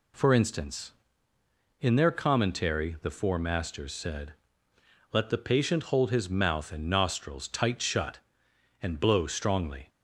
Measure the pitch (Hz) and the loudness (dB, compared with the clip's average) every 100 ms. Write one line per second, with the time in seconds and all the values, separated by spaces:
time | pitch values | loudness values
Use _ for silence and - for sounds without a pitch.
0 | _ - 139 127 104 - 73 - - _ | _ 0 4 6 4 -2 -8 -10 -14 _
1 | _ _ _ _ _ _ _ _ 131 120 | _ _ _ _ _ _ _ _ 2 4
2 | 165 165 151 135 98 85 87 78 82 80 | 4 2 2 4 2 0 -2 0 -2 -4
3 | 80 - 98 87 82 85 80 - 71 - | -8 -2 -2 0 0 -2 -4 -10 -12 -8
4 | 87 73 71 - _ _ _ _ _ _ | -8 -8 -10 -16 _ _ _ _ _ _
5 | _ 110 110 113 - 131 143 170 - 135 | _ -2 0 -4 2 0 2 -2 0 2
6 | 127 123 90 95 92 78 76 78 78 98 | 2 0 -2 0 2 0 -4 -6 0 2
7 | 92 - - 71 - - 120 120 - 107 | 2 -2 -10 -12 -10 -2 -2 0 -2 -2
8 | 73 - _ _ _ _ _ _ 95 78 | -4 -10 _ _ _ _ _ _ -6 2
9 | 110 101 76 - 107 95 80 69 - _ | 4 4 2 -2 0 0 -2 -8 -16 _